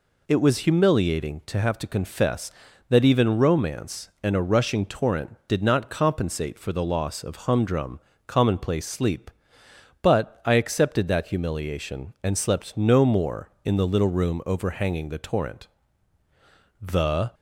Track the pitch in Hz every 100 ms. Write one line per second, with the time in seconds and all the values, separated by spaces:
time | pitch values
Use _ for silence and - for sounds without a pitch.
0 | _ _ - 147 143 123 - 165 190 135
1 | 87 80 76 76 - 104 113 110 - 104
2 | 92 - 85 - - - - _ _ 123
3 | 131 127 113 110 139 170 90 64 52 -
4 | - _ 104 98 90 110 127 110 95 -
5 | 131 85 69 - - 101 107 127 - -
6 | 156 151 90 - 76 - - 90 87 85
7 | 76 - - 78 - 123 104 85 65 69
8 | _ _ - 120 120 92 - 82 - -
9 | 123 80 - _ _ _ - - _ _
10 | 185 110 110 _ - 117 113 - 147 -
11 | 90 87 - 95 85 78 76 73 - 67
12 | 69 - 95 95 - 98 - - 107 127
13 | 131 104 78 55 - _ - 101 92 101
14 | 101 90 87 85 - 92 95 - 98 85
15 | 78 76 - 110 67 - - _ _ _
16 | _ _ _ _ _ _ _ _ 95 92
17 | 78 78 117 _